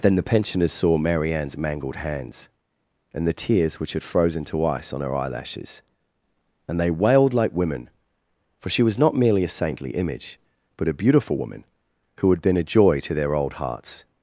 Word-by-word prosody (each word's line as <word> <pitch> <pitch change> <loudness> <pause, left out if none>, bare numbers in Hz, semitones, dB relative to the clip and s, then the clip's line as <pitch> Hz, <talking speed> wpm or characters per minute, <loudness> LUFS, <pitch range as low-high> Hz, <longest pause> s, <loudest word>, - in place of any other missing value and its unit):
Then 100 -2 +5
the 90 - +1
pensioners 95 -7 +1
saw 85 -2 +3
Marianne's 80 -2 -1
mangled 75 -3 -5
hands, 75 -2 -6 0.6
and 80 +3 -3
the 85 - -1
tears 80 -2 +1
which - - -5
had - - -4
frozen 85 -2 0
to 80 +2 -2
ice 75 -5 -2
on 70 - -5
her 70 -1 -4
eyelashes, 65 -2 -6 0.8
and 85 +1 -4
they 85 0 +1
wailed 125 +10 +4
like 115 -2 +2
women, 75 -9 -3 0.7
for - - -8
she - - +3
was 115 -3 +3
not 155 +1 +5
merely 110 -7 +3
a 90 - -2
saintly - - -2
image, - - -5 0.4
but 80 - -4
a 80 - +1
beautiful 135 - +3
woman, - - -8 0.5
who 95 - +3
had 90 -2 +3
been 95 -2 +2
a 85 - +1
joy 80 -3 +5
to 85 - -2
their 75 -1 -1
old 70 -2 -2
hearts. - - -6
85 Hz, 185 wpm, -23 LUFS, 75-95 Hz, 0.8 s, Then